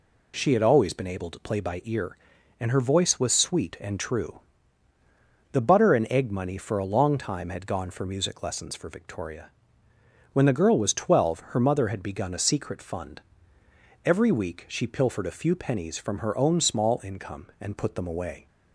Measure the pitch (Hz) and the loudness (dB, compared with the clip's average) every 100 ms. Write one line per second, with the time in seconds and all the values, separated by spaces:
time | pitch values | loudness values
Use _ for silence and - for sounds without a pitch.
0 | _ _ _ - 151 117 110 143 92 - | _ _ _ -4 0 4 6 6 4 -2
1 | 95 90 85 - - 107 90 90 110 110 | -6 -6 -8 -10 -6 -4 -4 -6 -4 -4
2 | 87 - _ _ _ _ 117 135 123 160 | -4 -10 _ _ _ _ 0 0 4 2
3 | 175 - 123 - - 180 90 - 101 98 | 2 0 2 2 2 0 -2 -6 -8 -6
4 | - 120 80 - _ _ _ _ _ _ | -2 -2 -4 -10 _ _ _ _ _ _
5 | _ _ _ _ _ 135 113 196 220 127 | _ _ _ _ _ -2 4 6 8 6
6 | 110 127 127 98 92 95 - 104 95 107 | 4 0 0 -4 -6 -8 -4 -2 0 2
7 | 147 139 - 92 87 90 98 98 92 - | 4 2 -4 -8 -6 -8 -4 -4 -4 -8
8 | 95 95 92 - 82 - 82 - 85 - | -8 -4 -6 -6 -8 -8 -10 -12 -12 -14
9 | - - 80 78 - _ _ _ _ _ | -14 -10 -10 -12 -18 _ _ _ _ _
10 | _ _ _ 139 139 131 208 180 104 - | _ _ _ 4 4 6 4 4 2 -4
11 | - 165 82 80 - 127 127 147 107 107 | 4 4 4 -2 -4 0 2 2 0 -2
12 | 98 98 92 90 - 147 - 95 - 95 | -8 -6 -6 -2 0 0 -4 -12 -8 -10
13 | 73 76 _ _ _ _ _ _ _ _ | -10 -16 _ _ _ _ _ _ _ _
14 | 160 180 233 131 90 - - - 120 - | 0 4 4 2 -2 -6 -12 -6 -6 0
15 | 127 - 87 - 156 175 - 110 82 - | 0 0 -8 -2 -2 -2 -2 -6 -6 -8
16 | - 101 110 110 143 170 - 107 110 120 | -6 -4 -4 2 2 2 0 2 0 0
17 | 95 95 - 73 - _ 101 101 110 - | -4 -10 -12 -14 -16 _ -10 -4 -4 -4
18 | 87 82 87 71 _ _ _ | -6 -4 -6 -8 _ _ _